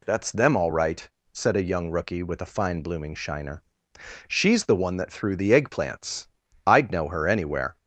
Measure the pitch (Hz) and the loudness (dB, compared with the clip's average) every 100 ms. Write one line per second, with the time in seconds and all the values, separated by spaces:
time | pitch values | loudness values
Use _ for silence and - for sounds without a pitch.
0 | - 110 - 101 135 117 85 80 80 82 | -2 -4 -2 0 0 2 0 0 -2 -4
1 | - _ _ - 120 101 90 90 85 85 | -14 _ _ -2 0 0 0 -4 -2 -4
2 | - 87 87 82 92 - 95 87 78 85 | -4 -8 -6 -8 -6 -4 -2 -4 -6 -6
3 | 76 78 - 73 71 78 _ _ _ - | -8 -10 -8 -8 -8 -12 _ _ _ -20
4 | - - - - 190 233 - 92 92 90 | -20 -20 -6 2 4 4 4 2 2 -2
5 | 87 - 107 92 98 131 135 - 71 - | -6 -4 -2 0 6 4 4 -4 -4 -6
6 | - - - _ _ _ - 127 120 87 | -10 -12 -12 _ _ _ 6 6 6 -2
7 | 78 87 80 107 76 71 65 - | -2 0 0 0 0 -4 -4 -8